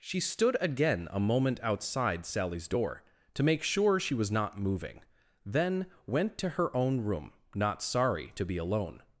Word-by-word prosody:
She 185 - -3
stood 230 +8 +3
again 150 - +1
a 100 - -3
moment 125 +5 +2
outside 110 -4 -1
Sally's 85 -2 -3
door - - -2 0.3
to - - +1
make 155 +1 +4
sure 200 +3 +4
she 170 -7 -1
was 110 -4 0
not 105 -1 -1
moving, 95 -3 -4 0.4
then 180 - 0 0.2
went 210 +2 0
to 185 - 0
her 170 -4 -1
own 130 0 +2
room, 105 -3 -4 0.2
not 105 0 0
sorry 125 0 +1
to - - -4
be 90 -1 -4
alone. 90 +1 -3
125 Hz, 170 wpm, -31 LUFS, 100-160 Hz, 0.4 s, make